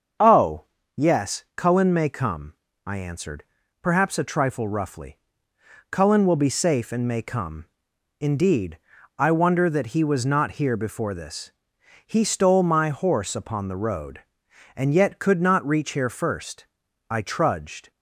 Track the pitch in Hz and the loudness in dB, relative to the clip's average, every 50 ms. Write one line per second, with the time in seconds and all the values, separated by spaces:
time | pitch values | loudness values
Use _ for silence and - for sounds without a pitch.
0 | _ _ _ _ 202 226 214 151 104 80 78 76 _ _ _ _ _ _ _ - | _ _ _ _ 6 8 8 8 4 2 -4 -10 _ _ _ _ _ _ _ 0
1 | 139 170 151 117 101 - - - _ _ _ - - 175 180 190 190 185 175 170 | 2 2 2 2 0 -4 -8 -10 _ _ _ 0 2 2 4 4 4 4 2 2
2 | 156 143 - - 135 110 87 76 73 78 _ _ _ _ _ _ _ 95 101 98 | 0 -2 -2 -2 -4 -4 -4 -6 -10 -16 _ _ _ _ _ _ _ -8 -8 -8
3 | 92 87 87 - - - 76 76 - _ _ _ _ _ _ _ - 180 170 185 | -8 -10 -10 -10 -10 -12 -12 -12 -14 _ _ _ _ _ _ _ -2 0 2 2
4 | 196 185 - - 143 - - 160 135 131 - - 113 104 104 104 95 - - 80 | 0 0 -2 -6 -6 -4 -2 -2 -2 0 -2 -4 -6 -4 -4 -4 -6 -8 -10 -16
5 | 71 67 - _ _ _ _ _ _ _ _ _ _ _ - - _ _ - - | -16 -16 -16 _ _ _ _ _ _ _ _ _ _ _ -20 -20 _ _ 0 2
6 | 190 202 214 214 196 185 170 147 143 139 - - - 175 151 123 113 - 120 120 | 4 4 6 6 6 4 4 4 2 0 0 0 0 2 2 0 -2 -4 -4 -4
7 | 120 120 120 117 107 - - 120 92 80 78 78 76 _ _ _ _ _ _ _ | -2 -2 -2 -4 -6 -4 -6 -6 -6 -6 -8 -12 -16 _ _ _ _ _ _ _
8 | _ _ _ _ 147 147 147 131 165 196 170 117 95 85 80 _ _ _ - - | _ _ _ _ -2 -2 0 2 2 2 2 2 0 -6 -10 _ _ _ -20 -20
9 | - _ _ - 139 156 165 160 170 175 180 175 180 175 151 151 123 113 - 160 | -20 _ _ 0 2 2 4 4 4 2 4 2 2 2 0 -2 -4 -2 -2 -2
10 | 156 147 147 131 117 135 143 147 151 - - - 147 135 120 101 110 104 - - | 0 0 0 0 0 0 0 0 0 -2 -2 -2 -2 -2 0 -2 -4 -6 -6 -6
11 | 113 104 95 85 80 73 - - - - _ _ _ _ _ _ _ _ - - | -6 -6 -6 -8 -10 -12 -14 -14 -16 -16 _ _ _ _ _ _ _ _ -20 -20
12 | _ _ - 220 214 - - - 196 185 185 190 180 170 160 156 156 156 143 - | _ _ 0 0 0 0 0 2 4 4 6 4 4 4 2 2 2 0 -4 -2
13 | - 185 151 110 95 - - 113 - - 117 104 98 95 92 92 107 113 101 80 | -2 0 0 0 -2 -4 -8 -10 -8 -6 -6 -6 -4 -6 -6 -4 -4 -4 -4 -4
14 | 73 71 - - _ _ _ _ _ _ _ - - - _ - 135 139 143 175 | -8 -10 -14 -18 _ _ _ _ _ _ _ -20 -20 -18 _ -2 -2 2 4 4
15 | 202 185 190 _ - 196 196 165 175 185 190 180 110 139 151 156 143 - - 147 | 2 2 0 _ 0 0 2 2 2 2 2 2 0 0 -2 -2 -2 -4 -4 -4
16 | 127 120 - - 170 160 101 - - - - - _ _ _ _ _ _ _ _ | -4 -4 -4 -4 -4 -4 -4 -6 -8 -14 -18 -18 _ _ _ _ _ _ _ _
17 | _ _ 110 113 101 - - - 165 139 98 82 76 73 - - - _ _ _ | _ _ -6 -6 -4 -6 -2 0 0 0 0 -2 -8 -14 -16 -18 -20 _ _ _